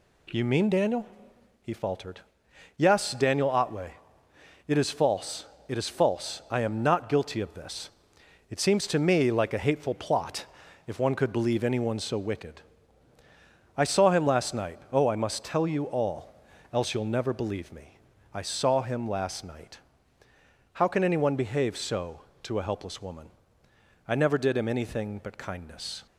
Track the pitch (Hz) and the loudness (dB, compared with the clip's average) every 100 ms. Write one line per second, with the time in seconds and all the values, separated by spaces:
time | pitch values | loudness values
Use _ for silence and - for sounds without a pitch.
0 | _ _ - 113 120 139 208 185 208 240 | _ _ -6 -2 2 2 4 2 2 -2
1 | 220 - - _ _ _ - 113 104 92 | -6 -20 -20 _ _ _ -12 -6 -6 -6
2 | 92 92 - _ _ - - - 170 202 | -10 -16 -20 _ _ -20 -20 2 4 4
3 | - 127 131 139 139 127 120 104 90 - | 0 2 2 4 4 2 2 -2 -10 -14
4 | _ _ _ _ - - - 147 135 - | _ _ _ _ -20 -18 0 2 2 2
5 | 143 98 - - - - - 117 - - | 2 2 -4 -12 -14 -20 -6 -6 -6 2
6 | 156 87 - - - 120 110 110 127 170 | 2 2 -8 -12 -4 -2 0 0 2 2
7 | - 143 135 113 92 - - - - _ | 2 0 0 -4 -6 -10 -14 -14 -14 _
8 | _ _ - _ _ - - 202 - 151 | _ _ -20 _ _ 0 2 2 2 2
9 | 160 180 127 113 110 110 139 151 - 123 | 4 4 4 4 0 0 0 0 -4 -6
10 | - 139 85 - - - - - - 110 | 0 -2 0 -10 -14 -20 -20 -18 -12 -2
11 | 131 131 131 117 117 113 120 123 117 110 | 0 2 0 2 2 2 2 0 0 -2
12 | - 110 98 107 80 76 - _ _ _ | -4 -4 -4 -6 -8 -18 -20 _ _ _
13 | _ _ _ - - _ _ - 143 - | _ _ _ -20 -20 _ _ -2 2 6
14 | 196 180 147 127 - 117 92 82 - 135 | 6 6 4 2 0 -4 -6 -10 -2 2
15 | 135 107 110 - - 156 165 147 143 123 | 2 2 -2 -4 -4 -2 0 -2 -2 -2
16 | 110 80 - - - - - 120 120 117 | -2 -4 -12 -20 -20 -20 -4 -2 0 -2
17 | 107 120 127 113 113 101 85 80 73 _ | -2 -2 -2 -4 -4 -4 -8 -16 -20 _
18 | _ _ _ 101 95 - 135 131 120 120 | _ _ _ -10 -6 0 2 2 0 -4
19 | 117 98 92 - 90 78 - - _ _ | -2 -2 -4 -6 -12 -16 -18 -20 _ _
20 | _ _ _ _ _ _ _ - 180 196 | _ _ _ _ _ _ _ -2 0 4
21 | 180 165 147 135 117 143 127 - - 107 | 2 4 2 2 -2 0 0 -2 -4 -4
22 | 87 80 - _ - 107 95 101 95 - | -4 -10 -20 _ -6 -4 -2 -4 -6 -12
23 | 95 82 78 _ _ _ _ _ _ _ | -12 -12 -18 _ _ _ _ _ _ _
24 | - 123 151 143 131 127 110 123 113 117 | -4 2 4 4 2 2 0 -2 -2 -4
25 | 104 101 104 - - 90 82 76 - - | -6 -8 -12 -12 -10 -10 -12 -12 -12 -12
26 | - | -16